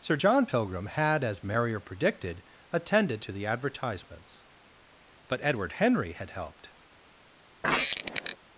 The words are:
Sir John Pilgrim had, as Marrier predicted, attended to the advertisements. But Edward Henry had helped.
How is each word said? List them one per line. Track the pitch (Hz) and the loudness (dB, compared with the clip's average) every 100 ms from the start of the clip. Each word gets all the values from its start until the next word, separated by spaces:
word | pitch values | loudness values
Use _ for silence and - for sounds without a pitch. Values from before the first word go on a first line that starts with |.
Sir | - | 2
John | 151 190 269 | 4 6 6
Pilgrim | 247 123 104 92 101 | 4 2 0 -4 -4
had, | - 151 156 | 0 2 2
as | 123 101 | 0 -2
Marrier | 98 113 120 107 | 0 0 2 -2
predicted, | - 95 160 - 92 85 - - - | -6 0 0 0 -8 -8 -14 -20 -4
attended | 170 170 208 196 107 | -4 2 2 2 -2
to | - | -6
the | 98 104 | -4 -2
advertisements. | 120 135 - 127 98 - 80 - - - - - - - - - - - | -2 -2 -4 -6 -6 -10 -18 -18 -20 -20 -20 -20 -20 -20 -20 -20 -20 -8
But | - | -2
Edward | 139 127 90 | 0 0 -2
Henry | - 226 226 90 | 2 2 4 0
had | 82 92 | -8 -10
helped. | - 78 - - - - - - - - - - - - - - - - - - - - | -8 -10 -12 -20 -20 -20 -20 -20 -20 -20 -20 -20 -6 0 2 2 0 -2 -4 -4 -10 -18